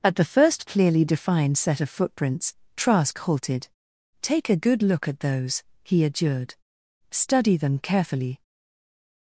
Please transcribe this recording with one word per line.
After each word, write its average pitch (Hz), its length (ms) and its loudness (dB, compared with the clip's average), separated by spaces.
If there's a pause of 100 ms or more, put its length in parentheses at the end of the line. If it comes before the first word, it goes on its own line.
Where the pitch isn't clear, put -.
At 185 120 2
the 170 100 2
first 302 400 2
clearly 170 400 2
defined 151 540 0
set 151 240 -2
of 139 80 -2
footprints, - 640 -4 (240)
Trask 190 420 0
halted. 135 480 -2 (540)
"Take 302 280 -2
a 208 60 4
good 220 260 0
look 190 280 0
at 143 100 -6
those," 131 420 -4 (220)
he 170 220 2
adjured. 139 500 -2 (560)
"Study 220 460 2
them 139 220 0
carefully. 135 600 -2 (880)